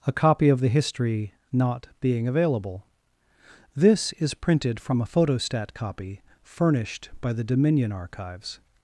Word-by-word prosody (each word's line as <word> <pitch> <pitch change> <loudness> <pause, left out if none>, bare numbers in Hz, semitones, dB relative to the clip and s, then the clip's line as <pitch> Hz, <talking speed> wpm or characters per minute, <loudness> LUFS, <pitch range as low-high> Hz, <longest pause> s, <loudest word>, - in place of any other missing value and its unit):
A - - +3
copy 155 +1 +4
of 135 -3 +4
the 130 - +3
history 115 -6 -1 0.2
not 125 -1 0
being 125 -2 0
available, 120 - -1 0.9
this 200 +5 +5
is 150 -6 -1
printed 130 -8 0
from 125 -2 -1
a - - -2
photostat 125 -6 -1
copy 95 -2 -10 0.2
furnished 145 - -2
by 120 -2 -2
the 120 +1 -4
Dominion 130 -1 +2
archives. 90 +1 -11
125 Hz, 135 wpm, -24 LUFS, 105-145 Hz, 0.9 s, this